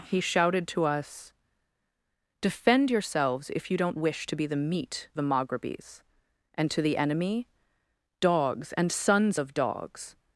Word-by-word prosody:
He 190 - 0
shouted 175 0 +2
to 170 - 0
us 145 -2 -3 1.1
"Defend 240 +7 +4
yourselves 145 - 0
if - - -5
you 185 - +1
don't 175 -2 -1
wish 155 -1 -1
to - - -3
be 155 -1 -2
the 150 - -4
meat 155 +4 -3
the 150 - -3
Maghrabis!" 130 -3 -3 0.5
and 155 0 0
to 165 - 0
the 155 -1 +1
enemy 180 +11 -1 0.7
"Dogs 165 -8 +2
and 175 0 +1
sons 205 -3 +3
of 140 -2 -4
dogs! - - -4
160 Hz, 145 wpm, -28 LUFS, 145-185 Hz, 1.1 s, Defend